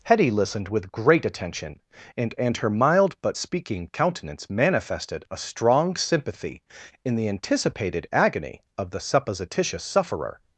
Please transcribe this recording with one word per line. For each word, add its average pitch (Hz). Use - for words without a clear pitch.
Hetty 156
listened 101
with 101
great 143
attention, 82
and 117
and 120
her 113
mild 156
but -
speaking 95
countenance 147
manifested 104
a -
strong 147
sympathy -
in 120
the 110
anticipated 98
agony 113
of 92
the 92
supposititious 98
sufferer. 82